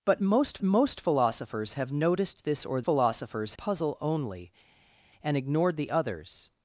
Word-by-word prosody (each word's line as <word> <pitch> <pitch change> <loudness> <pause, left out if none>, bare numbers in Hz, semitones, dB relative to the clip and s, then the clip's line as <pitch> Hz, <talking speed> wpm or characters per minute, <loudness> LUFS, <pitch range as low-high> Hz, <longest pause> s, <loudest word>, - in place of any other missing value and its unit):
But 195 - +4
most 220 +8 +3
most 215 +8 +3
philosophers 110 -4 0
have 135 0 -4
noticed 175 +5 0
this 150 -2 -2
or 130 -1 -2
philosophers 115 -4 0
puzzle 165 -8 -2
only, 115 - -4 0.7
and 150 -1 0
ignored 155 +6 +1
the 145 -2 -4
others. 125 - -3
150 Hz, 135 wpm, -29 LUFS, 120-180 Hz, 0.7 s, But